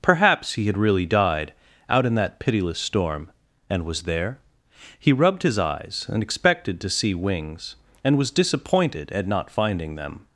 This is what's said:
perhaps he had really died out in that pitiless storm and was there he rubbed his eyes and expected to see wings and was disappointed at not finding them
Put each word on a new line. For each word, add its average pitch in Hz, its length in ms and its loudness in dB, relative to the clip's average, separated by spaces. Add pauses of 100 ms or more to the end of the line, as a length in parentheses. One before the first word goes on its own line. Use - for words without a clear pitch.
perhaps 180 520 4
he 107 140 -2
had 98 100 0
really 98 280 2
died 82 480 0 (360)
out 127 160 4
in 117 100 0
that 101 240 -2
pitiless 95 400 0
storm 78 520 -2 (380)
and 87 160 -2
was 80 180 -6
there 87 360 -4 (600)
he 143 140 4
rubbed 175 300 2
his 117 160 2
eyes 78 500 -4
and 107 140 -2
expected 107 580 0
to 98 80 -6
see 101 240 0
wings 87 640 -6 (280)
and 139 140 4
was 139 140 0
disappointed 175 800 0
at 95 160 -2
not 98 240 -2
finding 90 440 -2
them 76 300 -10 (100)